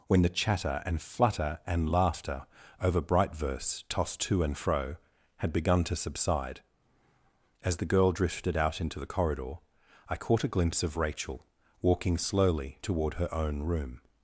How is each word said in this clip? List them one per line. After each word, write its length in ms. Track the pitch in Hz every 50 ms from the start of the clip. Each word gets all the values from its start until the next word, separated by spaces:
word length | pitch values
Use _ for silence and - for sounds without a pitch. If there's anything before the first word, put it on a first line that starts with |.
| _
When 140 | _ 101 92
the 80 | 87 87
chatter 520 | 90 - - 113 101 92 - 76 69 71 -
and 160 | - 82 78
flutter 580 | - - - - 123 113 - - 78 73 78 - _
and 280 | - 90 85 80 78
laughter 560 | 82 90 92 90 85 - - - 69 67 - _ _ - - - - _
over 200 | 95 92 85 87
bright 340 | 73 - 87 90 98 - -
verse 500 | 80 80 69 65 - - - - - - _
tossed 320 | - 95 82 - - -
to 200 | - - 110 90
and 140 | 80 73 71
fro 400 | - - 92 80 71 65 67 78 - _ _ _ _ _ _ _
had 160 | _ - 85
begun 320 | 76 85 80 95 90 92 85
to 120 | - 87
subside, 640 | - - - 71 - - - 82 71 65 64 67 - _ _ _ _ _ _ _ _ _ _ _ _ _ _ _ _ _ _ _ _
as 140 | - 95 85
the 80 | - 92
girl 280 | 82 98 95 95 92
drifted 440 | 85 - 92 85 - - - 92 80
out 240 | 80 78 78 - -
into 180 | 85 80 - 80
the 80 | 69
corridor, 480 | - - 98 90 78 71 67 65 65 80 - _ _ _ _ _ _ - - _ -
I 80 | 85
caught 280 | - - - 117 113 -
a 40 |
glimpse 360 | 120 - 98 85 85 82 -
of 160 | - 82 73
Rachel 500 | 82 80 78 73 - - - 67 - - _ _ _ _ _ _ _
walking 360 | - 90 90 - - 92 87
slowly 640 | 80 - - - 98 98 92 82 73 67 67 - _
toward 320 | - - 92 80 78 78 -
her 180 | - 87 -
own 280 | - 82 80 76 73 73
room. 380 | 73 82 85 80 71 64 62 - _ _ _ _